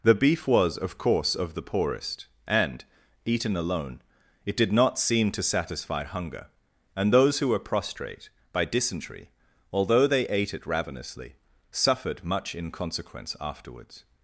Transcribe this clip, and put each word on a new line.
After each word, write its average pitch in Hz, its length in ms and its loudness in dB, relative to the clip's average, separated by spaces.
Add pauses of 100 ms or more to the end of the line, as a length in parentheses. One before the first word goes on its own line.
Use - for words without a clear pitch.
The 113 120 10
beef 139 320 2
was, 95 300 4
of - 200 -6
course, 95 380 2
of 87 180 -4
the 85 80 -6
poorest, - 640 -4 (200)
and, 90 360 -2 (420)
eaten 117 300 -2
alone, 82 460 -4 (440)
it 101 120 -4
did 104 160 2
not 123 240 4
seem 113 360 2
to 98 100 -4
satisfy 82 600 -4
hunger, 82 440 -10 (480)
and 101 180 2
those 135 260 6
who 139 100 0
were 107 100 2
prostrate - 680 -6 (220)
by 87 140 0
dysentery, 87 680 -4 (420)
although 113 360 4
they 131 200 2
ate 101 260 0
it - 120 -10
ravenously, 71 720 -6 (340)
suffered - 540 -2
much 95 320 -4
in 82 160 -8
consequence - 720 -10
afterwards. 64 640 -12 (180)